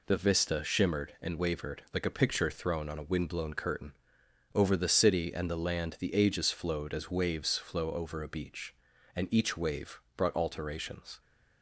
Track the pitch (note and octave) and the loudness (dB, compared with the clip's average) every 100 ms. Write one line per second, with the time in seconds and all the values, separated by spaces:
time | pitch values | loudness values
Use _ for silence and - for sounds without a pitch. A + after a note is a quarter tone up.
0 | - F#2 F#2+ F#2+ - D#2 D2+ - F#2+ D2+ | 2 2 4 4 2 -2 0 2 4 2
1 | C#2+ - E2+ E2 F2 E2+ D2 C#2+ - F#2+ | -6 -8 -6 0 0 0 -4 -10 -6 -2
2 | - - B2+ - D#2+ - F2+ D#2+ D2+ D2+ | -2 2 2 2 -2 0 -2 -2 -2 -6
3 | D2+ F2+ E2+ E2+ D#2+ D2 F2 D2+ D2 - | 0 0 2 -2 -4 -4 -4 -4 -8 -14
4 | _ _ _ _ _ - G2 F#2 E2+ - | _ _ _ _ _ 2 4 4 4 6
5 | A2 F#2 E2+ - F2+ E2+ E2+ F2 E2 - | 6 6 -2 -2 -2 0 0 0 -4 -4
6 | F#2 G2+ G#2 F#2 D#2 - F2 D#2 D2+ D#2 | -2 4 4 4 -2 -2 -2 -2 -2 -6
7 | - F2+ F2+ D#2+ - - - F2 D#2+ D#2 | -4 0 0 -2 -2 -4 -4 -4 -2 -4
8 | D#2+ D#2+ D2+ D#2 D2 - - _ _ _ | -6 -6 -6 -8 -8 -12 -14 _ _ _
9 | _ - F#2+ A2+ - - E2 C#2+ - - | _ -4 2 2 2 -2 -2 -2 -8 -14
10 | _ - F2+ - E2 - D2+ D#2 - - | _ 0 0 2 -2 -2 -6 -6 -8 -10
11 | - - _ _ _ _ | -14 -20 _ _ _ _